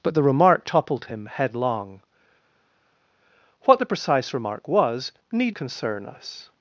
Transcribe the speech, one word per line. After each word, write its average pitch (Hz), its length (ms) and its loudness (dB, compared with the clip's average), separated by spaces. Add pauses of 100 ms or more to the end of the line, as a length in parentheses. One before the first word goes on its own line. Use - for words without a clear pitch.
But 190 100 -2
the 156 100 4
remark 151 420 6
toppled 151 400 0
him 107 260 -12
headlong. 113 680 -4 (1600)
What 262 160 6
the 247 80 -2
precise 147 480 -2
remark 110 340 -8
was 127 440 0 (200)
need 233 240 -2
concern 107 540 -8
us. - 420 -20 (120)